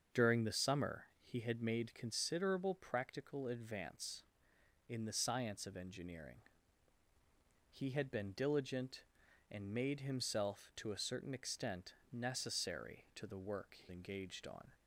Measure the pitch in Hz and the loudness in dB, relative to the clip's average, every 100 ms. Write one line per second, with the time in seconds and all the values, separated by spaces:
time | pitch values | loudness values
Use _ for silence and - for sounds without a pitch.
0 | _ - 117 117 110 - - 143 107 - | _ 6 8 8 4 4 4 4 2 -2
1 | - - - 123 117 117 113 113 117 - | -10 -20 -6 -2 0 0 2 2 0 -4
2 | 120 - - 170 190 185 190 180 - 123 | -2 0 2 2 2 2 2 -2 0 0
3 | 131 - - 143 127 120 113 104 82 - | 0 -6 -6 -4 -2 -2 -2 -2 -2 -6
4 | - - - _ - - - _ - 117 | -8 -8 -14 _ -20 -20 -20 _ -6 -2
5 | 110 - - 123 117 101 101 95 92 95 | 0 2 2 2 0 -2 -6 -4 -6 -6
6 | 87 85 69 62 - - _ _ _ _ | -8 -8 -10 -14 -20 -20 _ _ _ _
7 | _ _ _ - _ - _ - 135 139 | _ _ _ -20 _ -20 _ -4 0 0
8 | 139 110 101 95 139 147 131 131 127 - | 2 0 -2 2 4 4 2 -2 -2 -6
9 | - - - - _ 107 98 113 135 139 | -16 -20 -20 -20 _ -6 -2 2 2 0
10 | 135 131 - 110 101 98 - - 110 98 | -2 0 2 2 2 0 -10 -6 -4 -2
11 | - 127 - 131 - - 127 90 - - | -2 -2 -2 -4 -4 0 0 -2 -6 -18
12 | - 120 123 131 117 - - 76 55 - | -8 -2 0 0 0 0 0 -2 -6 -12
13 | - - 101 98 95 101 - - - 90 | -16 -10 -6 -6 -2 -4 -4 -16 -12 -10
14 | 90 98 92 - - 50 - - | -4 -4 -4 -6 -8 -10 -12 -20